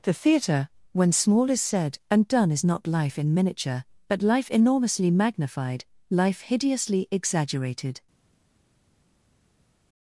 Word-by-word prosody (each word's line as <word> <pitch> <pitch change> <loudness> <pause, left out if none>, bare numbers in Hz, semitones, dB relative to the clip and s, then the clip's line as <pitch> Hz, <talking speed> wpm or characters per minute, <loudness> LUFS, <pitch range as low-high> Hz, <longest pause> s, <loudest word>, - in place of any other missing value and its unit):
The 190 - +1
theater, 175 - +1 0.3
when 180 -2 +3
small 220 - +4
is 255 - +1
said 170 -10 -2
and 210 0 +4
done, 235 -7 +3
is 145 -3 -1
not 170 -1 -1
life 155 -4 -2
in 150 +1 0
miniature, 145 -9 -2 0.2
but 200 -1 -2
life 235 +4 +2
enormously 225 -6 +3
magnified, 145 - -2 0.2
life 185 +1 +1
hideously 235 -6 -1
exaggerated. 140 -8 -3
185 Hz, 120 wpm, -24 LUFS, 150-220 Hz, 0.3 s, small